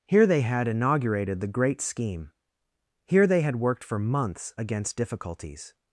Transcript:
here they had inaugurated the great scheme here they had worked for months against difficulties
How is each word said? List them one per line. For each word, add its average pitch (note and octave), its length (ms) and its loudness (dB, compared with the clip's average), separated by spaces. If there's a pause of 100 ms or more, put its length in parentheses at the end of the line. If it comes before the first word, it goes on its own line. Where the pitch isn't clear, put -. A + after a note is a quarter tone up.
here G#3+ 180 6
they E3+ 160 4
had B2 260 0
inaugurated A2+ 720 0
the G#2 80 -4
great B2+ 340 0
scheme F2+ 500 -6 (760)
here G3 200 6
they F#3 140 2
had D3 160 0
worked B2 260 0
for G#2+ 160 -4
months A#2 600 -2
against G#2+ 380 -4
difficulties F2 760 -8 (200)